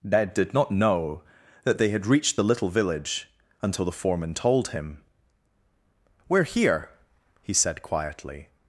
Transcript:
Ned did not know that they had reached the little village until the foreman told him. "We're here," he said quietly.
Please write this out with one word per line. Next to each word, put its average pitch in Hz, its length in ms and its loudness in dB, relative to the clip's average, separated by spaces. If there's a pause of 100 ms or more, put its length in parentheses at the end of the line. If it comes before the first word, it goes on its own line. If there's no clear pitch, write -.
Ned 101 300 0
did 95 200 0
not 139 180 2
know 92 520 2 (400)
that 120 140 2
they 110 120 4
had 101 160 -2
reached 139 320 2
the 107 80 2
little 107 260 2
village 87 600 -2 (320)
until 98 240 -2
the 87 60 -2
foreman 85 420 -4
told 123 360 0
him. 76 340 -10 (1200)
"We're 180 160 4
here," 123 460 0 (520)
he 101 120 -6
said - 280 0
quietly. 73 680 -8 (180)